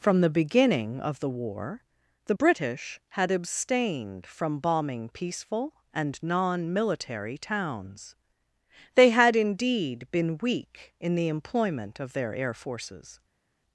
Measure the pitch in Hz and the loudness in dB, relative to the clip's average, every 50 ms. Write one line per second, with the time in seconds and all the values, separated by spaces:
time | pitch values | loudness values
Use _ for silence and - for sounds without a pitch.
0 | - 208 185 185 180 165 151 170 160 147 - 247 269 254 180 123 107 107 120 131 | 4 6 6 6 6 4 4 2 0 4 4 6 6 6 4 2 0 -4 -6 -4
1 | - 151 143 - - 139 123 123 120 110 98 101 98 131 196 254 _ _ _ _ | -4 -6 -4 -2 -4 -4 -4 -4 -6 -6 -6 -6 -6 -8 -8 -10 _ _ _ _
2 | _ _ _ _ _ - 214 - 285 339 349 - 156 120 120 131 - - - - | _ _ _ _ _ -2 0 4 4 4 4 4 -2 -4 -4 -6 -10 -14 -16 -18
3 | _ _ - 202 185 180 190 185 175 - - - - - 254 247 247 214 165 135 | _ _ -2 -2 0 2 0 -2 -2 -4 -8 -8 -2 -2 0 0 0 -2 -2 -4
4 | 110 98 95 95 - - - - 170 156 151 143 139 170 165 160 151 143 127 117 | -6 -8 -10 -12 -14 -16 -6 -4 -2 -2 -2 -2 0 0 0 0 0 -2 -6 -6
5 | 113 113 _ - 185 175 175 - - _ 220 220 262 311 _ _ _ _ - 151 | -8 -10 _ -8 -8 -8 -8 -10 -8 _ -4 -4 -4 -6 _ _ _ _ -6 -4
6 | 151 147 135 - - 165 175 180 190 180 180 180 170 165 180 202 226 214 165 - | -4 -4 -4 -6 -4 -2 0 0 0 0 -2 -2 -2 -2 -2 0 0 0 -2 -4
7 | - - 120 107 101 110 131 151 - - 214 208 190 156 127 104 92 95 98 - | -6 -8 -8 -6 -6 -8 -8 -10 -6 -6 -4 -4 -2 -4 -6 -6 -10 -12 -16 -18
8 | - - - _ _ _ _ _ _ _ _ _ _ _ _ - - _ _ - | -20 -20 -20 _ _ _ _ _ _ _ _ _ _ _ _ -20 -20 _ _ 8
9 | 254 247 220 247 240 240 226 226 214 208 202 185 247 254 247 220 170 135 120 120 | 8 8 8 8 6 6 6 4 2 2 0 0 0 0 0 0 -2 -2 -4 -8
10 | 123 _ - 175 170 165 160 151 - 247 226 143 - _ - - - _ _ _ | -10 _ -2 0 0 0 -2 -2 -2 -2 -2 -2 -4 _ -20 -20 -20 _ _ _
11 | - 170 175 170 170 160 156 156 - - - 240 220 196 160 120 107 98 - - | -4 -2 0 0 0 0 -2 -4 -6 -4 -2 0 0 0 -2 -4 -6 -8 -8 -10
12 | 139 127 - 139 127 110 - 113 135 127 110 - - 135 123 110 - - 98 82 | -10 -6 -4 -4 -4 -4 -4 -4 -4 -4 -6 -6 -8 -10 -10 -10 -10 -14 -16 -18
13 | - - - _ _ _ _ _ _ _ _ _ _ _ | -18 -20 -20 _ _ _ _ _ _ _ _ _ _ _